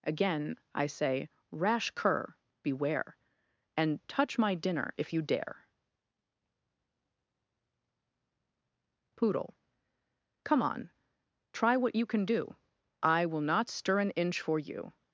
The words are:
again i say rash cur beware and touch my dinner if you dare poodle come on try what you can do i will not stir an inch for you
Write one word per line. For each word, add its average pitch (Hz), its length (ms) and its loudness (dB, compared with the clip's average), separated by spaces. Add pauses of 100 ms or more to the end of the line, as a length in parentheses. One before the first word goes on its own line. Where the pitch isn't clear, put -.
again 156 540 -2 (160)
i 147 140 0
say 143 420 -2 (220)
rash 208 400 0
cur - 440 0 (280)
beware 143 540 -2 (600)
and 156 300 0
touch - 300 0
my 208 180 2
dinner 165 420 -2
if - 180 -4
you 160 80 0
dare - 440 -4 (3500)
poodle - 380 0 (920)
come 277 180 4
on - 280 -2 (640)
try 233 240 2
what 247 200 0
you 226 100 2
can 202 200 0
do 180 300 -2 (480)
i 165 220 4
will 160 160 -2
not 165 280 0
stir 196 300 0
an 202 120 0
inch 175 280 0
for 156 180 0
you - 340 -8 (220)